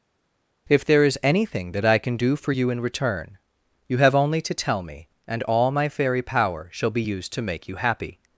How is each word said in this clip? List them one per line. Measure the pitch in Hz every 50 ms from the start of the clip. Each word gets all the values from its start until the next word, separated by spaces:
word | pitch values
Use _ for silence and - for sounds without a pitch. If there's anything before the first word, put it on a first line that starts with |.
| _ _ _ _ _ _ _ _ _ _ _ _ _
If | - 147 139 -
there | - 156 147 147
is | 143 131 - -
anything | 139 156 196 226 - - 95 90 87
that | 85 101 101
I | 110 110
can | 107 - 123 120
do | 113 120 123 143
for | 147 - -
you | 139 131 127 123
in | 123 120
return, | 117 120 - - 139 123 101 85 80 - 98 _ _ _ _ _ _ _ _ _ _ _
you | 127 123
have | 139 135 135
only | 139 143 147 156 160
to | - - 175
tell | - - 147 120 98
me, | 90 78 73 71 78 _ _ _ _ -
and | 113 113 110
all | - 113 117 123 131
my | 139 143 147 147
fairy | - - 143 131 127 127
power | 123 - 131 127 110 95 87 78 80 87
shall | - - - 117
be | 107 120
used | 113 107 101 92 90 - -
to | 135
make | 117 101 85 78 -
you | - 92
happy. | - - 120 113 _ 92 80 85 _ _ _ _